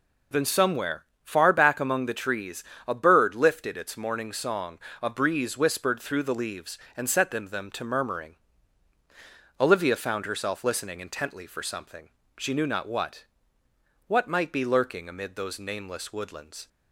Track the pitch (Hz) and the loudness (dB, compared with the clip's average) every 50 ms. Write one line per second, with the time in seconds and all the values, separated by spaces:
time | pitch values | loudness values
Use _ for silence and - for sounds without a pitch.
0 | _ _ _ _ _ _ - 147 139 - - 202 190 190 170 123 98 85 78 - | _ _ _ _ _ _ -2 -2 0 2 4 4 4 4 2 -2 -2 -4 -4 -6
1 | _ _ _ _ _ - - 156 156 180 185 160 151 147 143 - 143 131 131 131 | _ _ _ _ _ 0 4 6 8 8 8 8 6 6 6 4 0 0 0 0
2 | 127 120 113 - - 131 123 110 98 92 85 - - - - - - - 123 123 | 0 -2 -4 -2 0 0 0 0 -4 -8 -12 -14 -16 -16 -20 -12 -6 -6 -4 4
3 | - 175 185 156 117 101 98 113 147 156 151 - - 107 87 85 85 - - 113 | 6 8 8 8 6 4 2 4 4 4 4 2 -8 -6 -6 -6 -10 -10 -10 -6
4 | 110 113 113 113 113 110 - - - 127 113 101 92 87 82 - - - - - | -4 -4 -4 -4 -6 -8 -8 -6 -4 -4 -4 -4 -6 -8 -10 -16 -18 -18 -10 -6
5 | - 117 113 123 135 151 165 147 127 113 - 123 151 156 - - - 131 120 117 | -6 -4 0 2 0 2 2 0 -2 -4 0 2 2 2 2 0 -2 -2 -2 -2
6 | - - 143 143 143 135 123 113 120 113 101 90 82 - - - - - - - | -4 -4 -2 -2 0 0 -2 -2 -2 -4 -6 -10 -12 -14 -14 -16 -18 -16 -10 -6
7 | 123 123 - 185 185 - - 113 104 95 104 101 98 98 - - 123 117 123 135 | -4 0 2 2 2 2 -2 -8 -6 -6 -8 -8 -8 -8 -10 -10 -6 -2 -2 -2
8 | 135 113 95 85 80 80 80 _ _ _ _ _ _ _ _ _ _ _ _ _ | 0 -2 -4 -6 -8 -12 -18 _ _ _ _ _ _ _ _ _ _ _ _ _
9 | _ _ _ - - - - - _ _ _ _ 127 156 196 185 175 131 117 - | _ _ _ -20 -20 -20 -20 -20 _ _ _ _ 6 6 6 6 6 2 2 2
10 | - 127 107 104 98 101 104 - - 101 95 - - 123 117 - - 98 87 90 | 0 -2 -2 -2 -4 -6 -6 -4 -2 -4 -4 0 -2 -2 -2 -2 -6 -8 -10 -12
11 | 90 85 - - 143 135 - 95 90 85 - - - - - 90 - - - 82 | -12 -12 -6 -6 -6 -6 -8 -14 -18 -12 -12 -8 -8 -8 -8 -8 -12 -12 -18 -20
12 | 78 _ _ _ _ _ _ - - 139 131 147 156 143 117 95 - 104 117 113 | -20 _ _ _ _ _ _ -8 -6 -2 0 0 0 0 -2 -4 -4 -4 -4 -4
13 | 85 76 - - - _ _ _ _ _ _ _ _ _ _ _ _ _ _ _ | -4 -4 -6 -20 -20 _ _ _ _ _ _ _ _ _ _ _ _ _ _ _
14 | _ _ 202 247 - - 165 180 170 - - 139 127 120 127 127 123 127 - 90 | _ _ 0 0 2 2 -2 -2 -2 0 -2 -2 2 4 4 4 4 2 -6 -12
15 | 85 87 87 92 98 95 95 101 98 95 90 - 101 98 104 104 98 92 90 85 | -12 -12 -10 -10 -10 -10 -6 -8 -6 -6 -6 -8 -8 -8 -8 -8 -8 -10 -10 -10
16 | - - - 107 104 - 90 78 76 78 - - - _ _ _ _ _ | -10 -8 -8 -8 -8 -8 -10 -16 -16 -16 -16 -18 -18 _ _ _ _ _